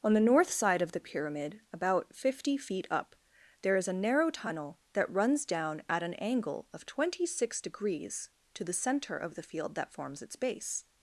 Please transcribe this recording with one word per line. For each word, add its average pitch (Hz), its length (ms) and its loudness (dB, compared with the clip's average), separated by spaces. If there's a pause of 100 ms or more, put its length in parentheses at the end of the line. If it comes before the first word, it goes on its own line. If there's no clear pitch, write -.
On 214 100 6
the 214 60 8
north 254 300 8
side 185 320 2
of 165 120 0
the 175 60 -2
pyramid, 147 640 -6 (100)
about 185 440 0
fifty 269 420 0
feet 196 320 -6
up, - 260 -4 (460)
there 190 140 4
is 185 120 2
a 190 60 -2
narrow 254 380 2
tunnel 160 480 -8 (140)
that - 180 0
runs 233 340 2
down 160 420 -2
at 170 140 0
an 170 140 -4
angle 220 580 -2
of - 140 -14
twenty 349 380 -2
six - 360 -2
degrees - 680 -4 (240)
to - 100 -8
the 175 100 -4
center 254 440 0
of 160 180 -6
the 160 80 -10
field 151 320 -6
that - 160 -4
forms 139 300 -10
its - 160 -14
base. - 480 -6 (180)